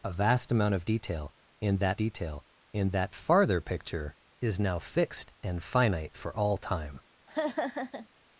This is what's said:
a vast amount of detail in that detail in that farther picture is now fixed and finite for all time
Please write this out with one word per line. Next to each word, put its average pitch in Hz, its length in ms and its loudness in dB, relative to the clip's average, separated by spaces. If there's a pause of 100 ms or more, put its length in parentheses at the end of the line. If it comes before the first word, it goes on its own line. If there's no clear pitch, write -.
a 101 80 -4
vast 104 400 2
amount 104 220 4
of 92 100 0
detail 87 520 -4 (260)
in 101 160 4
that 95 240 2
detail 80 520 -4 (260)
in 98 160 2
that 92 240 0
farther 156 480 4
picture 80 540 -6 (260)
is 107 180 0
now 92 200 2
fixed - 520 -2 (120)
and 90 180 -2
finite 98 560 2
for - 180 -8
all 104 220 2
time 76 460 -6 (1400)